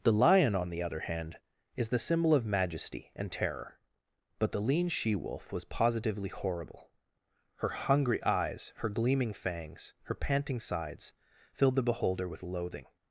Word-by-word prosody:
The 115 - +6
lion, 145 - +7
on 90 -2 -1
the 85 0 -4
other 85 -2 -3
hand, 80 0 -5 0.4
is 115 -2 -1
the 125 - +2
symbol 165 +5 +4
of 135 -6 +4
majesty 95 -6 -1
and - - -5
terror. - - -3 0.6
But - - +1
the 100 - -1
lean 145 +11 +2
she 115 -10 +1
wolf 90 - -7
was - - -3
positively 110 -4 0
horrible. 85 -4 -6 0.7
Her - - -1
hungry 135 -3 +2
eyes, - - 0
her 110 - -2
gleaming 120 +2 +1
fangs, 85 -3 -6
her - - -4
panting 140 -2 -1
sides, 85 -8 -2 0.4
filled 135 -2 +4
the 130 - +3
beholder 110 -7 0
with 85 - -9
loathing. 90 -1 -6
110 Hz, 160 wpm, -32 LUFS, 90-130 Hz, 0.7 s, lion